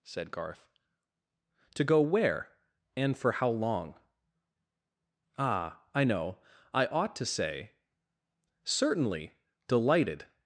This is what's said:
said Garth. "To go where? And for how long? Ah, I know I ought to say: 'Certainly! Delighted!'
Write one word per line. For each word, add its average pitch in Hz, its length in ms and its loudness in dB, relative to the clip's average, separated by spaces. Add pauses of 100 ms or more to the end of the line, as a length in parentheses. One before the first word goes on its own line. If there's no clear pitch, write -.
said - 280 -10
Garth. 85 360 -10 (1080)
"To - 80 0
go 156 180 6
where? 156 560 0 (380)
And 135 220 0
for 120 160 2
how 127 160 0
long? 110 460 -2 (1400)
Ah, 98 460 -2 (100)
I 139 100 4
know 92 360 0 (340)
I 127 140 2
ought 185 300 -2
to 123 80 -4
say: 78 460 -4 (920)
'Certainly! 123 680 -2 (340)
Delighted!' 120 580 2 (200)